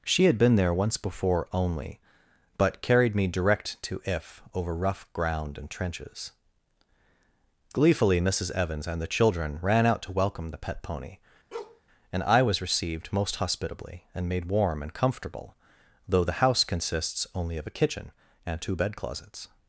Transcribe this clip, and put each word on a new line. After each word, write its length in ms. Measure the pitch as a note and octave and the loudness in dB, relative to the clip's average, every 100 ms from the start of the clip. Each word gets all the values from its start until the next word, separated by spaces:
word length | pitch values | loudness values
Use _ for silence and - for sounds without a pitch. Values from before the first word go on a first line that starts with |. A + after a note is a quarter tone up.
She 200 | - - | -2 4
had 120 | F#3 A2+ | 4 6
been 180 | A#2+ | 6
there 180 | A2 F2+ | 6 6
once 240 | F2 G#2 - | 2 0 -2
before 500 | G2 - F#2 F2 - | -6 -2 0 0 0
only, 480 | F#2 F2+ D#2+ B1 - _ _ _ _ _ - | -2 0 -2 -6 -14 _ _ _ _ _ 0
but 240 | F#2+ - | 0 0
carried 340 | - B2 B2 | 2 4 4
me 120 | G#2 F#2+ | 2 0
direct 540 | F2+ F#2 G#2 - - | 2 2 2 -2 -10
to 180 | - F#2+ | -10 -8
if 360 | - E2+ - - - | -4 -4 -6 -20 -8
over 220 | F#2 E2+ E2 | -6 -4 -2
rough 360 | F#2+ G2 - | -2 -2 -10
ground 440 | - E2 D#2+ D2+ D2 | -2 0 0 -4 -8
and 120 | D2 | -12
trenches. 640 | - F2+ - - - - _ _ _ _ _ _ _ _ _ _ _ _ _ _ | -6 -6 -6 -12 -14 -16 _ _ _ _ _ _ _ _ _ _ _ _ _ _
Gleefully 460 | - D#3 D#3+ G#2 F2+ | 4 4 6 4 4
Missus 300 | F#2 - F#2+ | 2 0 -4
Evans 360 | F#2 E2+ D#2 D#2+ | -2 -2 -2 -4
and 140 | E2 | -6
the 60 | E2+ | -4
children 520 | - A2+ F2 D#2 D2 | 4 4 4 -4 -2
ran 240 | F#2 A2+ A#2 | 2 4 4
out 160 | A2+ | 0
to 80 | - | -2
welcome 380 | F#2+ G2 - E2 | 0 0 -2 -10
the 80 | D#2 | -8
pet 240 | - D2+ | -8 -8
pony, 360 | - D2+ C2 F#2+ _ _ _ A4+ - _ _ _ _ | -8 -8 -8 -16 _ _ _ -14 -14 _ _ _ _
and 100 | F2+ | -4
I 180 | F2+ A#2+ | 4 4
was 180 | A#2+ - | 4 0
received 500 | F#2 - E2+ E2 - | -2 -4 -4 -6 -2
most 260 | G2 G2+ - | 0 0 -2
hospitably, 680 | F2+ - - - - F2 _ | -4 -2 -6 -8 -12 -14 _
and 140 | F#2 F2 | -6 -2
made 160 | F2+ | -2
warm 360 | F2 G#2 F#2+ D2+ | 0 0 0 -2
and 120 | D2 | -8
comfortable, 640 | - C3 - E2 G#1+ - _ _ _ _ _ - | -2 -2 0 -10 -10 -14 _ _ _ _ _ 0
though 160 | F#2 | 2
the 160 | F2 - | 2 2
house 240 | C3 B2 | 2 4
consists 640 | - E2+ - D#2+ - - - | 0 -2 -2 -4 -4 -8 -6
only 220 | F#2 E2+ E2 | -4 -4 -4
of 100 | - | -8
a 80 | |
kitchen 360 | - D3+ - - _ _ _ | 0 0 0 -12 _ _ _
and 160 | - D#2+ | -6 -6
two 140 | - | -4
bed 200 | F2+ G#2 | -2 -2
closets. 540 | G#2 A#1 - - - - _ | -2 -8 -8 -12 -18 -18 _